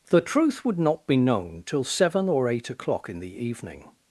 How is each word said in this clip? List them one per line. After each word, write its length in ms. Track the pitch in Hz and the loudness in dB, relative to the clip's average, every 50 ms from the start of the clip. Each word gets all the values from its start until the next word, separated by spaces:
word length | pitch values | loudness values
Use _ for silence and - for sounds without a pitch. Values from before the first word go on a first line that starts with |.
| _ | _
The 140 | - - 170 | 4 4 4
truth 440 | 170 - - 285 320 302 - - - | 4 4 0 2 2 2 0 0 -2
would 140 | 254 196 170 | -2 0 2
not 260 | 165 151 160 - _ | 2 2 2 0 _
be 100 | - 143 | 2 2
known 480 | 131 127 131 123 101 87 85 82 82 85 | 4 4 4 2 0 -2 -6 -12 -12 -8
till 180 | - - 143 123 | -4 -4 -4 -2
seven 440 | - - - 190 170 165 196 190 | -2 2 2 2 2 2 0 0
or 220 | 190 160 135 127 120 | 2 0 2 2 0
eight 200 | 120 117 - - | -2 -2 -4 -8
o'clock 380 | 123 - - - 120 - - | -12 -8 -4 -4 -4 -4 -4
in 120 | - 92 85 | -8 -10 -10
the 140 | 90 90 92 | -10 -12 -10
evening. 580 | 120 120 120 117 - - 90 73 69 71 - _ _ _ _ | -8 -6 -6 -6 -8 -10 -14 -14 -14 -18 -20 _ _ _ _